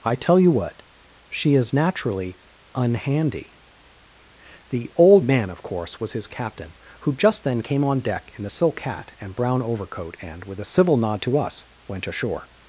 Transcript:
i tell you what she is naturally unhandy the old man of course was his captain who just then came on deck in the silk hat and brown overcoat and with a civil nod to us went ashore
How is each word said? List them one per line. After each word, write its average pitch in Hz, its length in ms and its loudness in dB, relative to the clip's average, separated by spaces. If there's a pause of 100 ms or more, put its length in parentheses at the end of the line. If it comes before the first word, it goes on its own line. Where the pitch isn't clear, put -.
i 117 120 2
tell 175 240 4
you 180 120 6
what 95 300 -2 (480)
she - 260 2
is 127 180 2
naturally 110 640 -2 (360)
unhandy 127 800 -2 (1120)
the 120 260 -4
old 185 300 8
man 120 260 2
of 87 140 -12
course 87 360 -8
was 110 140 -6
his 110 140 -4
captain 104 460 -10 (280)
who 151 120 -2
just 208 300 2
then 123 180 0
came 143 240 0
on 139 160 0
deck 101 340 -6
in 107 80 -10
the 101 80 -6
silk 160 320 0
hat 104 400 -8
and 95 140 -10
brown 127 260 0
overcoat 98 600 -6
and 87 240 -12
with 98 140 -10
a 104 60 -8
civil 180 320 2
nod 107 240 0
to 131 160 -2
us - 280 -4 (220)
went 92 200 -8
ashore - 420 -6 (200)